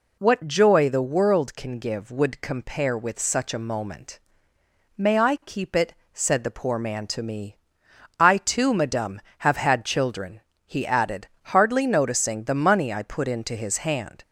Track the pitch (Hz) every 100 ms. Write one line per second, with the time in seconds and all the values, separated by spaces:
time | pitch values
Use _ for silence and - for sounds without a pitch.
0 | _ _ 202 247 156 151 214 180 143 131
1 | 131 160 202 190 135 - 127 123 117 107
2 | 107 123 143 - - 127 - - 139 117
3 | 117 - - 127 - 117 113 110 104 78
4 | - - _ _ _ _ _ _ _ -
5 | 202 220 233 294 - 202 185 170 170 _
6 | _ - - 135 120 - 131 117 117 107
7 | 104 - 113 107 101 _ _ _ _ _
8 | - - 170 196 - - 262 208 143 123
9 | 107 101 _ _ 147 143 147 127 - 151
10 | 127 104 92 104 _ _ _ 143 - 123
11 | 107 98 - _ - 185 220 254 269 180
12 | 131 120 - 110 117 139 160 208 131 104
13 | 104 - 131 120 110 113 110 - 160 139
14 | 98 - -